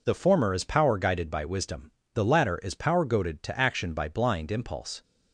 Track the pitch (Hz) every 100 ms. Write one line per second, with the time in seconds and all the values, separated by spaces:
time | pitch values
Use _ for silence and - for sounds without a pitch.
0 | - 104 175 190 104 92 - 156 151 104
1 | 98 90 80 78 76 95 90 73 73 _
2 | _ - 104 165 120 85 101 - 147 175
3 | 139 110 87 78 - - 131 - 90 80
4 | 76 - 123 90 78 110 123 65 - -
5 | _ _ _